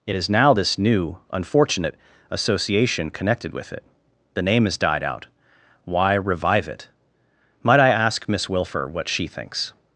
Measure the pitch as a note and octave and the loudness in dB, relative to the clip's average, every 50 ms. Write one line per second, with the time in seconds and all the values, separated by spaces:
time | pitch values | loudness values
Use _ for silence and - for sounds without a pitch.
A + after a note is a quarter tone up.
0 | _ - G#2 F#2+ E2+ G2+ G#2 A2 C3 D3 C3 G#2 F2+ - - - G2 A2+ A#2 G2 | _ -4 -4 -4 -2 2 4 6 6 6 6 4 2 -2 -2 0 2 2 4 2
1 | F2 D2+ F2 - _ _ - F#2 F2 - - D3 D3 - - G2 E2+ D2+ - _ | 0 -2 -6 -12 _ _ -6 -6 -6 0 2 2 2 2 0 -4 -4 -6 -6 _
2 | _ _ _ _ _ _ F#2+ F#2+ - - G#2 F#2 - - G2+ G#2 B2 A#2 - - | _ _ _ _ _ _ -8 -4 -2 -2 -2 -2 -2 0 0 0 2 0 -2 -4
3 | D#2+ D#2 - - F#2 G2 A#2+ - - E2+ - C2 - - - - _ _ _ _ | -6 -8 -6 -4 -2 -2 -2 -2 -4 -10 -10 -10 -10 -10 -14 -16 _ _ _ _
4 | _ _ _ _ _ _ _ F#2+ - F#2+ A2 A#2+ A2+ G2 - - F#2+ D#2+ D#2 D2+ | _ _ _ _ _ _ _ -4 0 2 2 4 2 0 0 0 0 0 0 -2
5 | C#2+ C#2 B1 - - _ _ _ _ _ _ _ _ _ _ _ _ F2+ F2 F2 | -4 -6 -8 -8 -14 _ _ _ _ _ _ _ _ _ _ _ _ -4 -2 0
6 | F#2+ G2 G2+ G2+ F#2+ G2 F2+ E2 E2 E2+ G2+ G#2+ F2 D#2 B1+ - - _ _ _ | 2 2 2 0 0 -2 -4 0 0 2 2 2 0 -2 -12 -14 -16 _ _ _
7 | _ _ _ _ _ _ _ _ _ _ _ _ _ A#2+ B2+ C#3+ C3+ C3 A2 A2+ | _ _ _ _ _ _ _ _ _ _ _ _ _ 4 6 6 6 4 4 2
8 | A2 A2+ - - - - G#2 F#2+ - - F#2+ F2+ F2 - - D#2+ C2+ C#2 D#2 E2 | 2 0 -2 -2 -4 -2 -2 -2 -2 -2 -2 -2 -2 -2 -4 -6 -6 -4 -6 -6
9 | D2+ - - - F2+ D2 - - A1 - - - - - _ _ _ _ _ | -6 -4 -4 -6 -6 -6 -8 -12 -12 -10 -8 -8 -8 -8 _ _ _ _ _